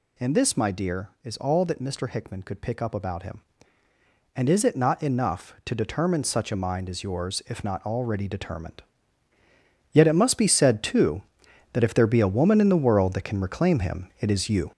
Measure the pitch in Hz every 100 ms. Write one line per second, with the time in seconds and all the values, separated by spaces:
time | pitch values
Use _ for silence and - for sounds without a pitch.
0 | _ _ 123 180 269 - 107 95 95 92
1 | 95 _ 120 - 135 160 175 156 131 -
2 | 131 120 - 95 - - - 117 113 104
3 | 95 87 87 101 _ _ _ _ _ _
4 | _ _ _ - 127 196 247 131 127 165
5 | 151 123 120 82 - - - 117 - -
6 | 175 165 123 120 107 101 92 92 92 90
7 | 101 90 90 - - - 104 92 104 117
8 | 120 101 101 98 - 85 80 - _ _
9 | _ _ _ _ _ _ _ _ _ 147
10 | 156 160 254 - 208 - 135 107 - 240
11 | 127 80 - _ _ - _ 123 113 -
12 | 110 117 98 104 175 214 208 180 131 104
13 | 95 90 - 101 92 - 180 151 92 92
14 | 92 _ 104 101 - 101 78